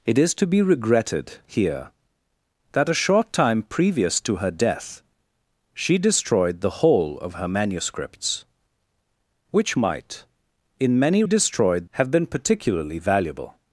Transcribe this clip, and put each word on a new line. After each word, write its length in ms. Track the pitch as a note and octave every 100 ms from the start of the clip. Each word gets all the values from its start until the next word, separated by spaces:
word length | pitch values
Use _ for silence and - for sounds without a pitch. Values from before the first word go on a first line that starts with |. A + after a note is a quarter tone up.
It 140 | - A#2
is 160 | E3+
to 120 | - F#3
be 140 | G3
regretted 720 | F#3+ D3+ A2 A#2 - D#2+ B1+ -
here 460 | _ - F2+ C#2 B1+ _ _ _ _ _ _ _ _
that 180 | C#3 D3
a 40 |
short 380 | D#3+ - G3+ A3+
time 300 | - C3 A2
previous 580 | - - F#3+ D#3+ F2 -
to 160 | - F#2
her 140 | F#2+
death 520 | E2+ A2+ D#2+ - - _ _ _ _ _ _ _
she 240 | - - F#3
destroyed 640 | G#3 - - G#2+ F2+ F2
the 200 | G2 -
whole 380 | D#3+ A#2 D#2 C#2+
of 160 | F2+
her 120 | E2+ F#2
manuscripts, 960 | G2 G#2 F2+ - - C#2 - - - - _ _ _ _ _ _ _ _ _ _
which 260 | G3 A3+ C3
might, 480 | G2 C#2+ _ - _ _ _ _ _ _
in 200 | C3 B2
many 240 | C#3+ G3
destroyed, 640 | G#3+ G#3+ - - G2 F2 F2
have 180 | - C3
been 160 | E3 E3+
particularly 720 | - - G#3+ - F2 D2+ E2
valuable. 600 | G2+ G2 E2 C#2+ B1+ _ _